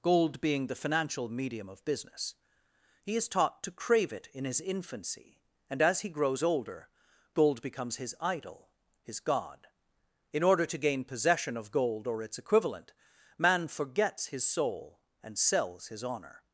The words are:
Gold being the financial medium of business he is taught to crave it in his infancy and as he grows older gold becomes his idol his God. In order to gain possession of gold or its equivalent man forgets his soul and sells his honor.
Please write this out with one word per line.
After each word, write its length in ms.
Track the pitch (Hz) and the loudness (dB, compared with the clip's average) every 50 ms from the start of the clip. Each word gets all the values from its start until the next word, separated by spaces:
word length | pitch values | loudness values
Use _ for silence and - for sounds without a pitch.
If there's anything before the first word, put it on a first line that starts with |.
| - | 4
Gold 380 | 170 180 170 165 156 135 - | 6 6 6 6 4 0 -2
being 240 | - 156 143 139 135 | 0 0 0 0 -2
the 100 | 127 127 | -4 -4
financial 540 | - - 147 156 160 160 147 - 143 123 110 | -4 -2 0 0 0 0 -2 -4 -4 -4 -4
medium 400 | 113 123 135 131 120 110 98 92 | -4 -4 -4 -6 -6 -8 -10 -12
of 160 | 95 - _ | -14 -8 _
business 500 | 147 143 117 - - - - - - - _ _ _ _ _ _ _ _ _ _ _ _ _ _ | -2 -2 -2 -4 -12 -10 -8 -8 -8 -8 _ _ _ _ _ _ _ _ _ _ _ _ _ _
he 120 | 202 214 | -4 -2
is 120 | 226 220 | -2 -2
taught 360 | - - 190 165 143 - _ - | 0 2 2 2 2 2 _ -12
to 80 | 190 | -12
crave 420 | - - - - 233 226 196 139 107 | -12 -10 2 4 4 4 4 0 -6
it 140 | 95 - - | -12 -12 -14
in 140 | - 135 135 | -10 -6 -6
his 160 | 135 123 - | -2 -2 -2
infancy 800 | 160 190 190 196 175 - 131 107 - - - - - - _ _ _ _ _ _ _ _ | -2 -2 -4 -4 -6 -8 -10 -8 -6 -8 -8 -8 -12 -20 _ _ _ _ _ _ _ _
and 120 | 139 135 | 0 2
as 200 | 156 170 190 - | 4 4 4 0
he 100 | - 202 | -6 -6
grows 320 | 156 147 143 135 135 123 | -2 0 0 0 2 2
older 460 | 151 170 170 139 110 107 92 80 76 _ _ _ _ _ _ _ _ _ _ | 2 2 2 0 -2 -6 -12 -14 -16 _ _ _ _ _ _ _ _ _ _
gold 280 | 165 156 151 139 117 | 6 6 6 6 2
becomes 340 | - 135 - - 123 120 - | -6 -8 -6 -6 -6 -6 -6
his 180 | - 131 117 - _ | -6 -6 -8 -6 _
idol 480 | 160 180 185 147 - 92 82 - _ _ _ _ _ _ _ _ | -4 -4 -4 -4 -8 -12 -16 -16 _ _ _ _ _ _ _ _
his 180 | _ - 110 - | _ -12 -12 -6
God. 460 | _ - 143 123 92 82 69 _ - _ _ _ _ _ _ _ _ _ _ _ _ _ | _ 0 0 0 -2 -6 -16 _ -20 _ _ _ _ _ _ _ _ _ _ _ _ _
In 100 | - 151 | -2 2
order 240 | 165 185 190 165 165 | 6 6 6 6 4
to 120 | - - 143 | -2 -2 0
gain 260 | 139 147 139 131 127 | 0 0 0 0 -4
possession 520 | - 131 117 104 165 175 - - 147 120 | -6 -6 0 2 2 2 2 0 -6 -6
of 160 | 113 107 104 | -8 -8 -2
gold 340 | - 143 127 120 110 107 107 | 0 2 2 2 0 -2 -4
or 160 | 123 113 110 | -4 -4 -4
its 160 | 110 107 - - | -6 -8 -10 -12
equivalent 560 | - - 208 220 185 151 104 85 - - _ _ _ _ _ _ _ _ _ - | -2 4 4 4 4 2 -6 -6 -14 -20 _ _ _ _ _ _ _ _ _ 2
man 300 | 165 180 185 175 170 147 | 4 4 4 4 0 -4
forgets 600 | - - 147 135 127 180 214 196 - - - - | -4 -6 -6 -2 0 0 0 0 0 -4 -6 -6
his 200 | - 131 - - | -2 0 0 2
soul 520 | - 170 147 123 101 82 73 76 - _ _ _ _ _ | 2 2 0 0 -2 -6 -10 -14 -20 _ _ _ _ _
and 160 | - 113 104 - | -14 -8 -2 0
sells 500 | - - 196 180 120 90 90 90 - - | 2 4 4 2 0 0 -6 -14 -14 -14
his 160 | 113 104 117 | -10 -8 -6
honor. 380 | 123 127 107 82 71 - - _ _ | -6 -6 -8 -10 -16 -20 -20 _ _